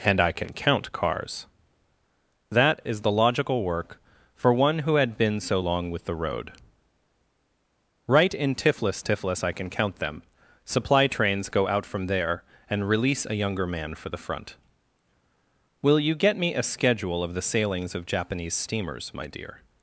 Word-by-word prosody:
And 100 -3 +4
I 85 -1 +5
can - - -7
count - - +1
cars - - -3 1.0
that 125 +8 +5
is 110 -3 -5
the 105 - +2
logical 120 +3 +2
work 85 -2 -5 0.3
for 125 - +4
one 145 +6 +3
who 155 +1 +1
had 130 -7 +3
been 105 -2 +2
so 95 -1 0
long 90 -1 -2
with 85 - -8
the 85 - -4
road. 80 -1 -5 1.6
Right 155 +9 +6
in 140 -2 -1
Tiflis 120 - +1
Tiflis 95 -4 -2
I 90 -1 0
can 90 +1 -7
count 105 -2 -2
them, - - -5 0.4
supply 135 -1 +4
trains 100 -6 0
go 95 - +2
out 100 +2 0
from 95 -3 -6
there, 90 -3 -1 0.3
and 100 -1 -2
release 125 +6 +2
a 110 - -2
younger 100 -3 -1
man 80 -3 -6
for - - -10
the - - -7
front. - - -9 1.3
Will 145 +2 +6
you 155 +2 +1
get 205 +7 +4
me 175 -2 0
a - - 0
schedule 100 - +1
of 85 0 -5
the 90 - -4
sailings 95 -4 -1
of 85 0 -7
Japanese 90 -2 -3
steamers, 110 -6 -4
my - - -8
dear?' - - -13
105 Hz, 170 wpm, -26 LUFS, 90-130 Hz, 1.6 s, Right